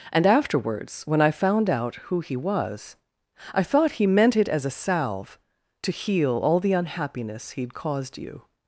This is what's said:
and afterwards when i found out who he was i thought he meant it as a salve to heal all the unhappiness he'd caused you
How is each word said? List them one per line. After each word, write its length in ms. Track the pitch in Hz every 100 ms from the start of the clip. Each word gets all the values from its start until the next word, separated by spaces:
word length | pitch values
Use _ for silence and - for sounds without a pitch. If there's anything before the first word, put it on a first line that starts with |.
| -
and 140 | 165
afterwards 800 | 180 247 - 135 113 104 - -
when 160 | - 156
i 100 | 151
found 380 | - 190 214 202
out 280 | 123 120 -
who 240 | - 180
he 160 | 156 127
was 600 | 165 196 101 104 - - _ _ _ _ -
i 100 | -
thought 300 | 185 277 320
he 140 | - 202
meant 300 | 190 233 226
it 120 | 208
as 160 | 151
a 60 | 135
salve 680 | - - 175 127 95 98 - _ _ _ _
to 80 | -
heal 480 | - - 190 143 117
all 200 | 117 175
the 140 | 202
unhappiness 760 | 185 170 175 147 127 110 107 -
he'd 240 | - 123
caused 420 | - 160 139 127 -
you 260 | - - _ _